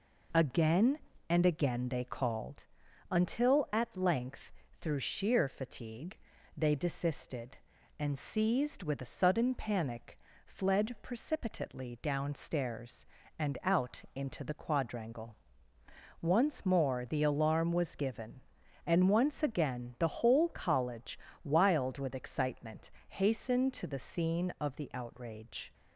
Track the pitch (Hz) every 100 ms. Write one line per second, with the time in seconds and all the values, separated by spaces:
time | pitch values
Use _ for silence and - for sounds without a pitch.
0 | _ _ _ 165 151 - 156 170 240 294
1 | - - _ 175 180 160 135 120 123 127
2 | 127 - 127 - 120 143 - - - -
3 | - 170 175 - 247 285 - 220 - 185
4 | 185 139 123 - - - - - 160 143
5 | - - 202 240 139 - 131 - 113 110
6 | 170 - - - - - 151 147 175 -
7 | 170 - - 123 120 - _ _ _ -
8 | 147 143 - 220 220 247 294 - 151 147
9 | 131 - 185 190 247 247 - 208 143 120
10 | - - - - - - 190 190 214 240
11 | - 240 - 311 220 - - 131 127 120
12 | 151 139 143 143 - 151 127 113 117 -
13 | - - - - 147 139 185 180 123 -
14 | - - 139 - 127 - - 147 131 120
15 | 113 113 113 - _ - - _ - -
16 | - - 165 196 294 - 185 180 143 123
17 | 123 151 147 143 156 160 165 170 175 -
18 | 135 120 110 127 - _ - - - 170
19 | 185 208 285 - 285 185 147 123 123 -
20 | 165 - 240 269 339 - - 139 123 120
21 | - - - - 139 151 196 160 131 131
22 | 135 131 - - 131 - 117 110 - -
23 | - - 196 226 - 247 262 - 156 135
24 | - - 165 165 180 - 147 - 139 127
25 | 123 - 120 107 113 - - _ _